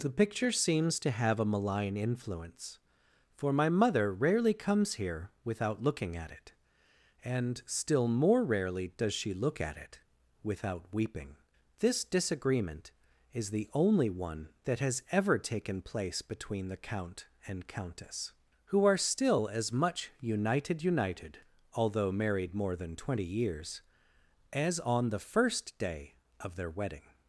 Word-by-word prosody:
The 145 - -1
picture 210 - +3
seems 165 -8 +3
to 150 - +1
have 110 -2 +2
a 110 - +3
malign 100 -1 0
influence, 105 -6 -5 0.6
for 140 -1 0
my 150 +3 +5
mother 180 - +5
rarely 195 - +4
comes 205 0 +2
here 90 -3 -5 0.2
without 110 -2 -2
looking 140 - -1
at 80 -2 -10
it, - - -18 0.7
and 125 0 -2
still 135 -5 +2
more 165 - +6
rarely 90 - -1
does 110 -3 0
she 105 -1 -2
look 145 +10 -1
at 75 -2 -4
it - - -15 0.4
without 95 -4 -5
weeping. 105 -10 -4 0.5
This 240 +2 +4
disagreement 135 - 0 0.4
is 110 -4 -4
the 105 -1 -3
only 155 - +5
one 85 -4 -7
that 125 -2 -1
has 130 -2 0
ever 195 +1 +5
taken 100 -4 -5
place 95 -1 -4
between 95 -3 -7
the 95 - -8
count 95 -4 -8 0.2
and 95 -2 -9
countess, 90 -3 -8 0.4
who 200 +1 +5
are 200 -1 +8
still 220 - +3
as 110 0 -1
much 170 +9 0
united 120 - 0
united, 95 - -1 0.3
although 110 -3 +1
married 100 -2 -1
more 100 -3 -2
than 85 -3 -9
twenty 110 - -3
years, 85 -5 -3 0.7
as 170 +5 +1
on 120 -4 +1
the 105 - -3
first 235 +1 +1
day 75 -6 -6 0.3
of 95 -4 -9
their 90 -3 -5
wedding." 100 +4 -7
110 Hz, 145 wpm, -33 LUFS, 95-155 Hz, 0.7 s, are